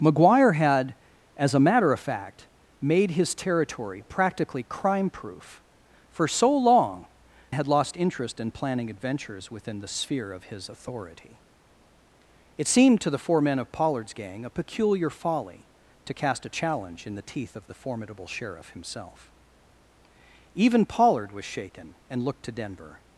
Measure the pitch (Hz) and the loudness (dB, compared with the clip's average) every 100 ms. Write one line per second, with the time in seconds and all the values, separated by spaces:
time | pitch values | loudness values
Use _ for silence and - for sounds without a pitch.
0 | 151 143 175 254 254 156 151 135 131 - | 6 8 6 8 6 6 2 2 0 -10
1 | _ _ _ - 139 139 151 240 175 120 | _ _ _ -2 2 6 6 6 4 0
2 | - 110 98 - - _ _ _ 139 170 | -4 -8 -10 -18 -20 _ _ _ 2 2
3 | 202 160 170 - 190 170 151 - 104 95 | 2 2 0 -2 -2 0 0 -4 -10 -12
4 | - - 185 - 160 135 - - 196 196 | -8 0 0 0 -4 -4 -8 -2 0 2
5 | 190 - 107 92 - - _ _ _ _ | -2 -4 -14 -14 -18 -20 _ _ _ _
6 | _ - 156 - 240 285 240 240 113 90 | _ -2 -2 4 4 4 6 6 4 -4
7 | - _ _ - _ 135 139 147 - 175 | -16 _ _ -20 _ -4 2 2 2 -2
8 | 180 - 120 - 113 - 139 127 113 104 | -2 -2 -8 -6 -8 -6 -4 -4 -6 -8
9 | - 139 - 98 - 110 117 104 98 - | -6 -6 -8 -14 -14 -12 -10 -10 -10 -8
10 | - 139 101 92 - 104 90 110 - 123 | -4 -4 -6 -12 -14 -14 -14 -14 -12 -10
11 | 87 82 - - _ _ _ _ _ _ | -12 -16 -20 -20 _ _ _ _ _ _
12 | _ _ _ _ _ - - 247 262 233 | _ _ _ _ _ -6 2 6 8 6
13 | 175 139 - 165 143 135 117 - 160 131 | 2 -4 0 2 2 0 -4 -2 -2 -2
14 | 104 - 98 98 120 - - - 214 196 | -8 -12 -12 -12 -10 -10 -8 -2 0 0
15 | 160 - 170 160 95 - _ _ _ _ | -2 -4 -2 -2 -4 -16 _ _ _ _
16 | - - 143 127 - - 165 143 92 85 | -14 -4 -2 -2 -6 -4 -2 -2 -6 -12
17 | - 101 - 151 117 110 - 113 135 113 | -10 -10 -8 -10 -8 -12 -18 -12 -8 -8
18 | 107 101 90 - 117 85 - 90 85 117 | -10 -14 -12 -10 -10 -12 -16 -16 -14 -14
19 | 90 - - _ _ _ _ _ _ _ | -14 -20 -20 _ _ _ _ _ _ _
20 | _ _ _ - _ 170 233 233 - - | _ _ _ -20 _ 2 4 4 2 4
21 | 233 143 101 101 - - 95 - 80 - | 4 4 -4 -12 -10 -10 -10 -16 -20 -20
22 | _ 123 127 - - 120 107 87 78 76 | _ -4 -4 -6 -10 -10 -10 -12 -18 -20
23 | _ | _